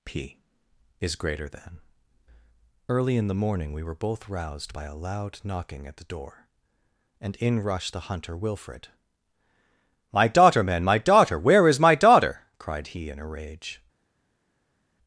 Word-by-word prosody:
p - - -12 0.6
is 90 -2 -5
greater 75 -4 -8
than 85 +3 -21 1.1
"Early 125 +1 -1
in 110 -3 -2
the 95 - -5
morning 95 -7 -5
we 75 +2 -11
were 80 0 -11
both 110 +6 -8
roused 80 -7 -11
by 75 0 -13
a 75 0 -14
loud 100 +5 -11
knocking 85 -7 -11
at 70 - -20
the - - -21
door, 70 - -16 0.7
and 100 0 -9
in 120 -1 -2
rushed 100 -4 -6
the 95 -5 -12
hunter 85 -3 -10
Wilfred. 105 0 -10 1.2
"'My 115 - +3
daughter 175 -8 +6
man 90 -2 -3
my 100 +3 +3
daughter! 200 - +4
where 200 -5 +5
is 150 -1 +3
my 165 -1 +7
daughter?' - - +5
cried 75 -2 -10
he 80 -4 -12
in 75 - -15
a 75 - -14
rage. 80 0 -14
95 Hz, 155 wpm, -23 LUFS, 80-110 Hz, 1.2 s, my